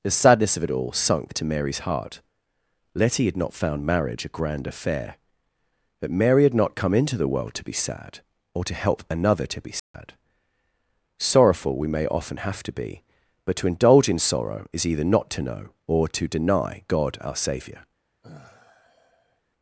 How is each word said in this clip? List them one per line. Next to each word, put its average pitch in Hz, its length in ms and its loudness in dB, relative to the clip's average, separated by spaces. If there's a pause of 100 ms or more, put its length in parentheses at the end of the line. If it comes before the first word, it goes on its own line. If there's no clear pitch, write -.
The 101 80 -2
sadness 113 460 6
of 80 60 -2
it 78 80 -4
all 64 200 -2
sunk - 440 -2
to - 100 -4
Mary's 73 400 -4
heart: 73 360 -6 (760)
Letty 117 300 2
had 92 120 -2
not 87 160 -2
found 73 320 -4
marriage 73 400 -2
a - 40 -10
grand 76 360 -6
affair! 73 520 -6 (840)
But 85 100 -6
Mary 120 320 4
had 139 140 4
not 107 240 0
come 95 160 0
into 131 220 0
the 76 100 0
world 64 280 -4
to - 80 -10
be - 80 -12
sad - 500 -10 (340)
or 90 80 -4
to - 100 -6
help 87 360 0
another 82 360 2
to - 160 -10
be - 100 -14
sad. - 420 -14 (1040)
Sorrowful 90 580 4
we 76 100 -2
may 78 200 -2
often - 300 -6
have - 260 -8
to - 80 -6
be, 50 320 -10 (420)
but 92 120 -2
to - 100 -2
indulge 120 420 8
in 87 80 0
sorrow 55 560 -4
is 82 120 -4
either 80 180 0
not 95 280 2
to - 120 -6
know 52 260 -8 (160)
or 80 220 2
to 80 200 -4
deny 80 600 -2
God 76 340 -2
our 71 140 -10
Saviour. - 500 -8 (1800)